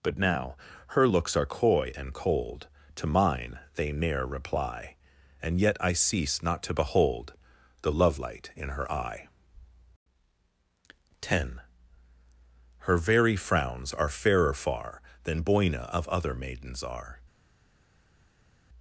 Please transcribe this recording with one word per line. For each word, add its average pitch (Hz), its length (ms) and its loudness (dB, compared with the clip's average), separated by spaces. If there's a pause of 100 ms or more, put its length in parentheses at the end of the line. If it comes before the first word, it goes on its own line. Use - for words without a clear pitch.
But 69 140 -2
now 73 380 -2 (320)
her 135 200 4
looks 90 300 2
are 73 100 4
coy 73 500 2
and 67 180 -8
cold, 62 540 -2 (280)
To - 120 -4
mine 71 520 0 (160)
they 73 160 -2
ne'er 73 340 -2
reply, 65 680 -6 (460)
And 85 180 -2
yet 104 200 4
I 90 140 2
cease - 480 0
not 85 220 -2
to - 100 -4
behold 71 600 2 (480)
The 78 100 2
love 78 280 4
light 58 380 -10
in 69 140 -8
her 67 220 -6
eye: 60 380 -6 (1900)
ten 67 400 -2 (1160)
Her 90 180 4
very 110 380 4
frowns 65 580 -2
are 73 160 0
fairer 87 440 4
far 57 480 -6 (200)
Than 80 220 -2
boina 90 460 2
of 85 180 -2
other 73 260 -2
maidens 62 480 -10
are. 58 380 -12 (1600)